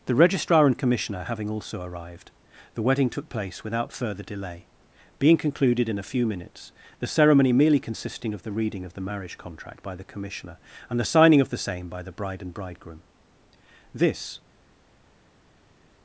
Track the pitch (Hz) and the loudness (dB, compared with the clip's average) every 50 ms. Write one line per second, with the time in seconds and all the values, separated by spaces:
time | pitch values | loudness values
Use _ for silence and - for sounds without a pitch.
0 | _ - 123 123 165 180 190 165 - - 170 156 151 139 123 - 131 120 123 113 | _ 0 6 6 6 6 4 -2 0 2 4 6 6 6 4 2 2 0 0 0
1 | - - 101 92 90 - 117 104 107 104 107 107 - - - 95 90 90 90 87 | -2 -6 -8 -8 -6 -8 -6 -6 -4 -6 -6 -6 -8 -8 -10 -8 -8 -8 -10 -10
2 | 85 87 87 85 - - _ _ _ _ _ - - _ _ 117 107 123 135 143 | -12 -12 -16 -16 -20 -20 _ _ _ _ _ -20 -20 _ _ -2 2 2 4 4
3 | 135 120 - 147 - - - 117 98 92 - - - 110 104 117 123 - - - | 2 0 0 -6 -10 -6 -8 -6 -6 -6 -10 -10 -8 -6 -4 -4 -4 -6 -6 -6
4 | 123 110 101 90 98 - 104 101 98 90 87 85 - _ _ _ _ _ _ _ | -6 -6 -6 -8 -10 -10 -10 -10 -8 -10 -12 -14 -18 _ _ _ _ _ _ _
5 | - _ _ _ 135 151 170 160 - 151 139 - 139 127 120 117 120 113 107 101 | -20 _ _ _ 6 6 6 6 4 -4 0 2 2 2 4 2 0 0 -2 -6
6 | 95 - - 120 120 113 101 90 87 - _ - - - _ _ - - - _ | -6 -4 -2 0 0 0 -2 -4 -8 -14 _ -20 -20 -20 _ _ -20 -20 -12 _
7 | - - - - 151 151 151 139 135 127 120 127 147 156 151 135 - - 110 - | -10 -4 2 4 6 8 8 6 6 6 6 6 6 6 4 2 0 -4 -10 -8
8 | - 107 - - - 113 104 98 - 110 101 110 110 110 - 95 90 90 - 98 | -8 -10 -10 -6 -6 -6 -6 -6 -8 -6 -4 -2 -2 -2 -4 -6 -10 -10 -8 -8
9 | 92 98 104 101 95 87 - - - 87 82 78 - - - - - 98 92 90 | -8 -6 -6 -8 -10 -12 -14 -14 -14 -14 -14 -14 -16 -16 -18 -12 -12 -12 -12 -12
10 | 95 - - 101 98 98 - - - 87 82 _ _ - - - - - 123 120 | -14 -12 -10 -10 -10 -8 -10 -12 -12 -14 -18 _ _ -20 -20 -20 -10 -4 -4 -2
11 | 117 - - 165 160 165 156 143 131 - - 117 - - 92 90 90 87 90 90 | -2 2 6 8 8 10 8 6 6 2 -2 -6 -6 -6 -6 -8 -8 -10 -10 -10
12 | 87 92 90 - 104 95 95 87 95 90 85 107 95 90 90 - - 85 82 82 | -10 -10 -8 -8 -6 -6 -6 -8 -10 -10 -8 -8 -10 -10 -12 -14 -16 -18 -18 -18
13 | _ _ _ _ _ _ _ _ _ _ _ _ _ _ - - _ _ - 113 | _ _ _ _ _ _ _ _ _ _ _ _ _ _ -20 -20 _ _ -2 0
14 | - 156 107 - - - - - _ _ _ _ _ _ _ _ _ _ _ _ | 0 0 0 -4 -12 -14 -16 -18 _ _ _ _ _ _ _ _ _ _ _ _
15 | _ _ _ _ _ _ _ _ _ _ _ _ _ _ _ _ _ _ _ _ | _ _ _ _ _ _ _ _ _ _ _ _ _ _ _ _ _ _ _ _